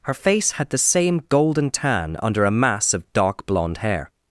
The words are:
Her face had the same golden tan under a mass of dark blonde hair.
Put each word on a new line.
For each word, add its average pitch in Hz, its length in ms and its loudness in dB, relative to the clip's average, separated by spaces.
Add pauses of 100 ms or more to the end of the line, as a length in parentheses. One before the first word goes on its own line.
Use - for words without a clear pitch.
Her 139 100 -4
face 202 380 0
had - 180 -6
the 131 80 -2
same 175 500 2
golden 147 400 2
tan 87 540 -2
under 107 200 2
a 101 80 4
mass 110 420 0
of 90 200 -6
dark 98 320 0
blonde 85 320 -2
hair. 92 340 -4 (180)